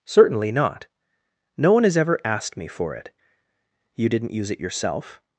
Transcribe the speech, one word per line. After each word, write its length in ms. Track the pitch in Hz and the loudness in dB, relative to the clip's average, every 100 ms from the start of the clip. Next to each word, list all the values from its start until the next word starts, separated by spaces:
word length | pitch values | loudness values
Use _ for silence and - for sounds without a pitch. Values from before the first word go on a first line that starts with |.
"Certainly 460 | - - - 113 107 | 2 6 6 4 -2
not. 360 | 123 123 - - _ _ _ _ _ _ - | 0 -2 -4 -20 _ _ _ _ _ _ 0
No 160 | 156 | 4
one 100 | 226 | 4
has 140 | 220 165 | 4 2
ever 220 | 160 - | 0 0
asked 320 | 113 107 - - | -2 -4 -6 -12
me 100 | 80 | -14
for 280 | - 85 | -6 -6
it." 160 | 58 - _ _ _ _ _ _ _ _ - | -6 -16 _ _ _ _ _ _ _ _ -4
"You 140 | 113 | -2
didn't 220 | 113 117 | -2 -4
use 180 | 110 101 | -6 -6
it 100 | - | -6
yourself?" 600 | 90 - 98 78 - - _ | -8 -6 -6 -6 -10 -20 _